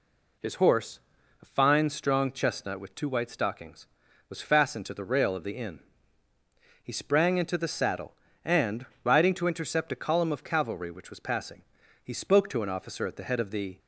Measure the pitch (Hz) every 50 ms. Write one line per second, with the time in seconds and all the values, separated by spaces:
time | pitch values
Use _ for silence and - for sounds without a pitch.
0 | _ _ _ _ _ _ _ _ - - - - 185 170 123 113 - - - -
1 | _ _ _ _ _ _ _ _ - _ _ - 135 139 143 151 156 151 - -
2 | - 139 139 135 135 131 127 - - 123 - - - 98 98 95 98 - _ -
3 | 151 143 127 120 120 - - - 117 101 92 - 85 71 - - - _ _ _
4 | _ _ _ _ _ _ 95 - - - 151 151 147 - - 113 95 - 98 -
5 | 98 92 123 139 127 101 92 92 78 101 101 123 120 101 80 - - _ _ _
6 | _ _ _ _ _ _ _ _ _ _ _ _ _ _ - _ _ - 110 -
7 | - _ 143 151 165 180 185 180 170 - 180 160 165 - - - 135 110 92 87
8 | 80 - _ _ _ _ _ _ _ - 175 170 123 104 104 117 127 - _ _
9 | _ 123 127 151 165 190 180 - 175 175 165 - 160 - - 160 - - - -
10 | - - 160 175 170 165 151 135 - - 165 156 143 117 101 82 87 85 85 90
11 | - - 101 - _ - 123 110 98 - 90 - - _ _ _ _ - _ _
12 | _ - 120 - - _ 190 202 196 202 - 120 104 98 95 95 - - - -
13 | 110 92 - - 98 - 127 120 113 98 107 104 101 95 90 - _